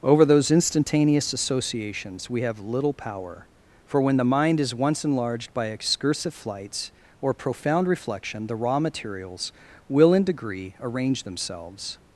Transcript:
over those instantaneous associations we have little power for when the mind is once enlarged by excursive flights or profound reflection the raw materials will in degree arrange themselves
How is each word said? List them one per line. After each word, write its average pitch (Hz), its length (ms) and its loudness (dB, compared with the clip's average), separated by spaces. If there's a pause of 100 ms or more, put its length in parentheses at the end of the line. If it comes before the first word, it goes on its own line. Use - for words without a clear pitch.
over 151 220 8
those 147 240 4
instantaneous 151 800 2
associations 107 960 -6
we 123 140 -4
have 113 180 -4
little 123 340 -2
power 95 540 -12 (380)
for 143 160 2
when 135 160 4
the 123 80 2
mind 151 340 4
is 127 140 -2
once 143 320 -2
enlarged 120 480 -2
by 117 140 -4
excursive 143 680 -2
flights 101 580 -10 (300)
or 135 140 0
profound 156 520 0
reflection 110 600 -4
the 113 80 -4
raw 120 240 0
materials 98 720 -6 (360)
will 156 260 8
in 190 100 4
degree 104 560 -6
arrange 127 420 -2
themselves 90 760 -10 (160)